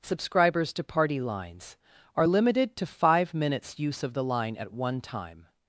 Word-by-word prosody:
Subscribers 175 -3 +2
to 170 - -5
Party 155 -5 0
Lines 95 -7 -9 0.4
are 165 - +4
limited 240 +7 +3
to 185 - -3
five 170 +2 +3
minutes 145 -4 -3
use 145 -2 -4
of 135 -4 -5
the 135 - -2
line 120 -3 -2
at 105 -2 -10
one 125 +2 -4
time. 85 -9 -11
145 Hz, 170 wpm, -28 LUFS, 120-170 Hz, 0.4 s, are